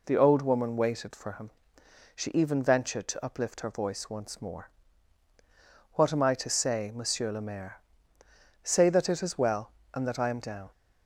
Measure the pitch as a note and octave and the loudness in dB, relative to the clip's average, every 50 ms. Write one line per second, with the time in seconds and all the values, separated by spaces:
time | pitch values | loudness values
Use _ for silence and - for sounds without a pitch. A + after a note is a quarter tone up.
0 | _ - C#3 G2 C3+ C#3+ D3 C#3 C#3 C3+ B2+ A#2+ A#2+ A#2 A#2 A#2 A2+ A#2 A#2 - | _ 0 4 6 8 8 8 6 4 2 0 2 0 -2 0 0 0 0 0 -4
1 | - - - - - G#2+ G2 - A2+ A2 _ _ _ _ _ - _ - - - | -10 -14 -16 -12 -12 -12 -10 -10 -14 -18 _ _ _ _ _ -20 _ -20 -20 -20
2 | - - _ - - - - E3 E3 D3 D3 C#3 B2+ C3+ B2+ B2+ B2 - - A#2 | -20 -20 _ -8 -8 -2 2 2 2 2 0 0 4 4 4 4 4 -2 -6 -6
3 | F#2+ - - - - B2+ _ - A#2+ A2 - - - A2+ - - G#2 G2+ F#2+ - | -6 -6 -8 -6 -8 -8 _ -4 -6 -6 -6 -8 -10 -8 -4 -4 -4 -4 -4 -6
4 | - - A2 G#2+ G#2+ - - - A2 F#2+ F2 E2+ - - _ _ _ _ _ _ | -10 -10 -10 -10 -10 -12 -12 -10 -10 -10 -10 -12 -14 -18 _ _ _ _ _ _
5 | _ _ _ _ _ _ _ _ _ _ _ _ - - - - _ _ _ - | _ _ _ _ _ _ _ _ _ _ _ _ -20 -20 -20 -20 _ _ _ 2
6 | D#3 - D#3 D3 C3+ C3 C3 - - A#2+ - - - C3+ A#2 A2 G#2 G#2 A2+ A#2+ | 2 4 4 2 2 2 2 0 -4 -4 -2 -2 0 0 -2 -2 -4 -8 -10 -8
7 | A#2+ - - - A#2+ A2 G#2 A2 G#2+ G#2+ G#2 G2 F#2+ F#2+ - - _ _ _ _ | -6 -6 -4 -2 -4 -4 -4 -6 -6 -8 -8 -10 -12 -14 -16 -20 _ _ _ _
8 | _ _ _ _ - _ _ _ _ _ _ _ _ - - - F3 F3 F3 F3+ | _ _ _ _ -20 _ _ _ _ _ _ _ _ -2 4 6 6 6 6 4
9 | - - F3 - F#3+ F3 - - B2+ A2+ G#2+ G#2 A2+ - _ _ _ _ - C3+ | 2 2 -2 -2 -4 -6 0 0 2 2 2 0 -4 -10 _ _ _ _ -6 -4
10 | C3 B2 A#2+ - B2 A#2+ A#2+ A#2+ A2+ A#2 G#2 G2+ F#2+ F#2 _ _ _ _ _ _ | -4 -4 -2 -2 -2 -2 -2 -4 -8 -10 -10 -10 -12 -16 _ _ _ _ _ _
11 | _ | _